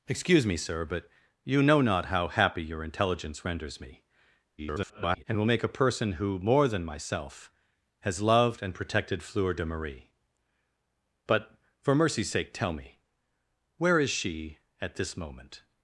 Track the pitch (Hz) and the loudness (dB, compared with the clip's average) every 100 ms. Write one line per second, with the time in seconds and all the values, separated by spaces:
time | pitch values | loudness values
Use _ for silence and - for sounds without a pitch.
0 | - 127 - 175 110 82 - 82 80 85 | -6 -4 4 4 4 -2 -4 -6 -4 -6
1 | - _ _ _ - 135 139 151 123 92 | -6 _ _ _ -2 4 6 6 6 2
2 | 87 95 87 - 95 - 80 80 80 - | 2 0 0 4 2 2 -6 -6 -8 -2
3 | 98 87 80 76 92 82 76 - - - | 0 0 -6 -8 -6 -6 -8 -12 -16 -18
4 | _ _ _ _ _ - 76 76 92 - | _ _ _ _ _ -12 -6 -4 -6 -6
5 | 87 90 - 104 107 117 110 - 131 - | -4 -4 -4 0 2 0 -2 0 0 2
6 | 113 90 101 95 101 139 139 101 82 73 | -4 -2 -2 0 2 4 4 0 -6 -8
7 | - 90 71 - - _ _ _ _ _ | -6 -6 -6 -14 -20 _ _ _ _ _
8 | 104 85 107 117 120 110 98 - 98 107 | -6 0 4 6 4 0 -8 -8 -2 -2
9 | 98 92 - 107 92 87 80 80 78 67 | -2 -6 -4 -2 0 0 -4 -4 -8 -10
10 | - _ _ _ _ _ _ _ _ _ | -20 _ _ _ _ _ _ _ _ _
11 | _ _ - 107 - _ _ _ - 139 | _ _ 0 0 0 _ _ _ 2 4
12 | 160 - - 98 80 - 98 76 69 _ | 4 0 -2 -2 -4 -4 -2 -4 -10 _
13 | _ _ _ _ _ _ _ _ 175 170 | _ _ _ _ _ _ _ _ 2 4
14 | 139 - 98 80 78 76 _ _ 92 - | 2 -2 -4 -6 -10 -14 _ _ -8 -4
15 | 92 - 78 65 64 - _ _ | -6 -6 -10 -12 -20 -20 _ _